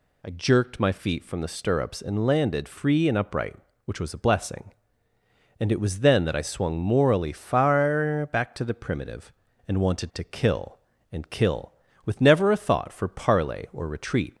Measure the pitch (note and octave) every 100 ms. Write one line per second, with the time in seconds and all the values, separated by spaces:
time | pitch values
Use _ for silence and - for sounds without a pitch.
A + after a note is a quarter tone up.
0 | _ _ - E2+ - B2 A#2+ - G2+ F#2
1 | G2+ E2+ - F2 D#2+ - G#2+ E2+ A#1+ -
2 | - G#2 A#2 D3+ C3 D2 D2 - C#3+ D3+
3 | D#3+ G#2+ G2+ D2 G#1+ - _ _ - G2
4 | E2 E2 A#2+ G#2 - - - _ _ _
5 | _ _ _ _ _ _ G#2+ A2+ G2+ F#2+
6 | C#3 A#2+ E2 D2+ D2+ - F2 E2 F2+ B2+
7 | C#3 G2 D#2+ D2 - B2+ C#3 C#3+ D3 D3+
8 | D3+ D3+ D3 A#2 B2 - A#2+ A#2 - D#2
9 | C2 A#1 - _ _ _ - F#2+ F#2+ F2+
10 | F2 - E2+ - A2+ A#1+ G1+ - _ _
11 | _ E2 D#2 - G#2+ C2 - _ _ _
12 | - - C3+ D#3 G3 G#3 - F#2 - -
13 | F#2+ - - G2+ D2 G1+ - - D#2+ D2
14 | - B2+ E2+ -